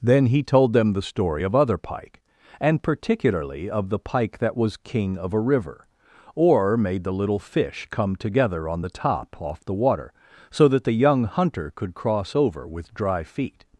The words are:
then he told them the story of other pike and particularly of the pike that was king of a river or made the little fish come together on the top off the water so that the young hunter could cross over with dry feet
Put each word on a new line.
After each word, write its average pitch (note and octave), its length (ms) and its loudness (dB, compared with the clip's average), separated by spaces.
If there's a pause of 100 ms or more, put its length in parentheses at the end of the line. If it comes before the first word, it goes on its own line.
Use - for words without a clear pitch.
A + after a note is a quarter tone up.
then B2+ 260 4
he C#3 160 2
told C3 300 4
them A2 200 4
the F#2+ 80 -2
story E2+ 420 -2
of F#2+ 140 -2
other B2+ 220 2
pike - 440 -12 (400)
and D3+ 220 2
particularly F#2+ 880 -2
of G2+ 200 -2
the G#2 100 -2
pike - 400 -2
that A2+ 160 0
was A2+ 200 0
king G2 400 -2
of F2+ 180 -6
a G#2+ 60 2
river A2 480 -2 (460)
or A#2 420 4
made F#2+ 280 0
the F#2+ 80 -4
little G2+ 280 0
fish - 500 -4
come G2 260 -2
together G2+ 520 -2
on E2+ 140 -4
the F2+ 100 -6
top - 500 -4
off D#2 240 -10
the G2 100 -6
water G2+ 380 0 (380)
so D3+ 180 6
that C3 160 2
the B2 80 0
young B2+ 320 4
hunter G#2+ 500 -4
could F#2 200 -8
cross G#2+ 400 -4
over F2+ 320 0
with D#2+ 280 -12
dry F#2+ 280 -2
feet - 440 -10 (140)